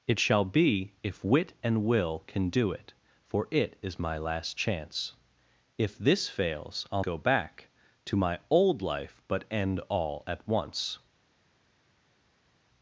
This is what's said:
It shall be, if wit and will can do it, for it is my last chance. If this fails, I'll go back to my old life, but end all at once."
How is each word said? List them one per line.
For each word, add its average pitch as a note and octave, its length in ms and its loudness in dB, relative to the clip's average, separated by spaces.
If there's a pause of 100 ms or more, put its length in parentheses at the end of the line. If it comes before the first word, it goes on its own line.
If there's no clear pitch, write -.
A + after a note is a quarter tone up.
It A2+ 120 2
shall G#2 260 4
be, G2+ 580 2
if - 200 -6
wit C3+ 380 4
and A2+ 220 2
will F#2 420 0
can F#2+ 240 0
do G#2+ 220 2
it, - 220 -10 (300)
for - 280 -2
it C3+ 300 0
is F#2+ 180 -6
my D#2+ 180 -2
last D#2+ 400 -4
chance. - 560 -4 (640)
If A2 200 -2
this C#3+ 300 2
fails, E2 640 -6
I'll G2 120 0
go F2 160 -2
back G#2+ 500 -2 (380)
to - 100 -2
my F2 240 0 (100)
old E3+ 320 4
life, C#2+ 460 -6
but F#2+ 220 -2
end G2 380 0
all D#2 380 -4
at E2+ 220 -8
once." - 520 -4 (1800)